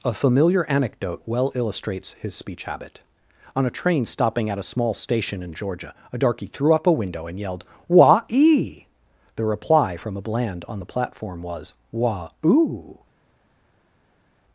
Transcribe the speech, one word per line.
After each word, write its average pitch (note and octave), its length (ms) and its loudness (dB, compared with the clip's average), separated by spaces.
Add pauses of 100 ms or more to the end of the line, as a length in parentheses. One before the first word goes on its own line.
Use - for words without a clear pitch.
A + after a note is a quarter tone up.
A A#2+ 100 -2
familiar D#3 520 2
anecdote A2 600 -4
well B2 260 -2
illustrates G#2+ 600 -2
his - 200 -6
speech - 300 -6
habit. - 400 -12 (520)
On C3+ 120 2
a A#2+ 100 -6
train D#3 300 0
stopping A2+ 420 0
at G2+ 80 -4
a G2 60 -2
small A#2 320 -2
station G#2 480 -2
in F2+ 100 -10
Georgia F#2 400 -8 (180)
a B2 60 -8
darkey A#2+ 340 -2
threw D#3 240 2
up D#3+ 120 0
a F3+ 60 6
window F#2 340 -2
and F2 120 -10
yelled F#2+ 280 -8 (200)
"Wah E3+ 440 8
ee?" C4+ 560 2 (500)
The A2+ 80 -4
reply G#2+ 540 2
from G2 180 -6
a G2 60 -8
bland G#2+ 480 -2
on G#2+ 100 -8
the F#2+ 80 -8
platform G2+ 560 -6
was E2+ 320 -8 (160)
"Wah G#2+ 400 -4 (160)
oo?" F3 540 2 (1600)